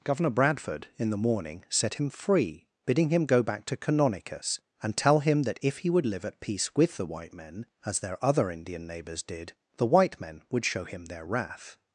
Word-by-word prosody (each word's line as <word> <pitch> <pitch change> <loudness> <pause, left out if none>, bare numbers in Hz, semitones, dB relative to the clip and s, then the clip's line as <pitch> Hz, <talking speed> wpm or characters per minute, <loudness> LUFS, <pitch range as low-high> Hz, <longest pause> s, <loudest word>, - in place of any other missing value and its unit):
Governor 150 +2 +1
Bradford, 135 +4 +1
in 115 -2 -1
the 105 - -2
morning, 100 -7 -2
set 110 -2 +2
him 145 -1 -2
free, 165 - 0 0.2
bidding 160 -1 +3
him 165 -2 +3
go 125 -2 +6
back 105 -2 -5
to - - -4
Canonicus 145 - 0 0.2
and 110 0 -4
tell 145 +2 +6
him 150 0 +3
that - - -4
if 135 0 -1
he 175 - 0
would 180 -4 +3
live 95 -5 -3
at - - -8
peace 105 -3 -3
with 165 +3 +4
the 95 - -4
white 80 -1 -11
men, 90 +7 -14 0.2
as 105 - 0
their 95 +2 -8
other 135 -7 +3
Indian 85 0 -10
neighbours 85 -1 -8
did, 85 -3 -11 0.2
the 120 - +2
white 185 +5 +5
men 80 0 -13
would 120 -2 0
show 90 - 0
him 85 -2 -12
their 85 -2 -12
wrath. 80 - -6
110 Hz, 210 wpm, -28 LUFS, 85-145 Hz, 0.2 s, go